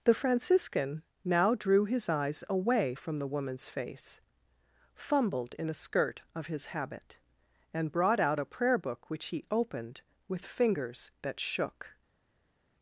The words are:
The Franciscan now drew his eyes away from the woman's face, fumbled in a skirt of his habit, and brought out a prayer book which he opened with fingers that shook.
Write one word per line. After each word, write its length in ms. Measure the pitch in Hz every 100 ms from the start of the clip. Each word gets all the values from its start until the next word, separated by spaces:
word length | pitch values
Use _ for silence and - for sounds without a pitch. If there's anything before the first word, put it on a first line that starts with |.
The 100 | -
Franciscan 880 | 226 262 247 - 370 - 160 139 156 _ _
now 300 | 180 175 196
drew 320 | 233 196 196
his 240 | 202 247 -
eyes 340 | 151 143 156 -
away 460 | 190 202 247 139
from 240 | 127 - 151
the 100 | 139
woman's 400 | 143 135 131 -
face, 540 | - 123 135 - - _ _ _ _ _ _ _
fumbled 600 | - - 285 226 139 120 -
in 100 | 160
a 60 |
skirt 480 | 156 - 185 143 - _
of 120 | 165 156
his 200 | 156 -
habit, 520 | 160 139 - _ - _ _ _ _ _
and 180 | 165 160
brought 260 | 170 185 220
out 220 | 151 147
a 60 | 139
prayer 320 | - 247 240
book 320 | 135 120 -
which 160 | 156 -
he 180 | 165 -
opened 500 | 220 233 131 117 127 _ _ _
with 180 | 185 -
fingers 680 | - 240 170 123 120 - _
that 160 | 139 -
shook. 580 | - - 156 _ - - _ _ _ _ _ _ _ _